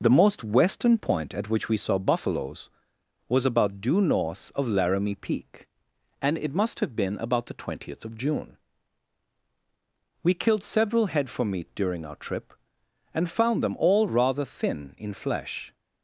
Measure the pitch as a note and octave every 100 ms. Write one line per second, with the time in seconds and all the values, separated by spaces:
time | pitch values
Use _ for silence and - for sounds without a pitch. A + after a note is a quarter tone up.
0 | A2 C3+ G3+ - A2 A2 F#3 - A#3+ A3+
1 | - E2+ D#2 - G2+ A2 - A2 - F#2+
2 | G2 E3+ - D#2+ C2+ D2+ - _ _ _
3 | _ _ _ B2+ B2+ A#2 G#2 G2 G#2+ F#3
4 | F#3 G#2 E2 E2+ - - B2+ G2 F2+ G2
5 | G2+ G2+ - D#3+ - - - _ _ _
6 | _ _ C#3+ D#3+ D3+ D#3 A3+ - E3 A2
7 | F#2+ G2+ A#2+ A#2+ - - - D#2+ - -
8 | A2+ A2 C3+ C#3+ A#1 - _ _ _ _
9 | _ _ _ _ _ _ _ _ _ _
10 | _ _ E3+ F3+ - G#3+ - G#3+ G#3+ A#3
11 | G3+ D#3 B2+ - A2 F#2 E2 - F#2+ F2
12 | D#2 D2 - F#2+ _ - _ _ _ _
13 | _ - F3 - A3+ F#3+ A2 G2+ E3+ G3+
14 | G#3+ A#2 B2+ C3+ C#3 - G#3 D#2+ C#2 -
15 | G#2 G2 C#3 G2 - - - _ _ _